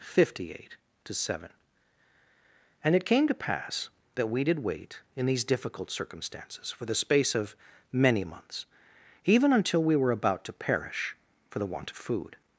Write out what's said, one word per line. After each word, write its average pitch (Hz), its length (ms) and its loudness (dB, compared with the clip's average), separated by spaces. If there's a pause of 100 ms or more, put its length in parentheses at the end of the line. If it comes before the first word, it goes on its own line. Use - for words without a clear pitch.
Fifty - 380 2
eight - 380 -12 (280)
to - 80 -10
seven 87 360 -6 (1300)
And 160 120 6
it 180 100 2
came 277 220 4
to 285 80 2
pass - 540 -6 (260)
that 113 160 0
we 127 120 0
did 156 200 0
wait - 360 -6 (160)
in 127 120 -2
these 131 160 0
difficult - 480 -2
circumstances - 800 -10
for - 140 -12
the 110 100 -2
space - 400 2
of 107 200 -2 (360)
many 127 320 4
months, - 420 -12 (600)
even 247 280 6
until 180 280 2
we 160 140 4
were 131 160 4
about 104 340 0
to - 80 -10
perish - 640 -4 (340)
for - 100 -4
the 101 80 0
want 80 240 -8
of - 60 -18
food. - 420 -6 (200)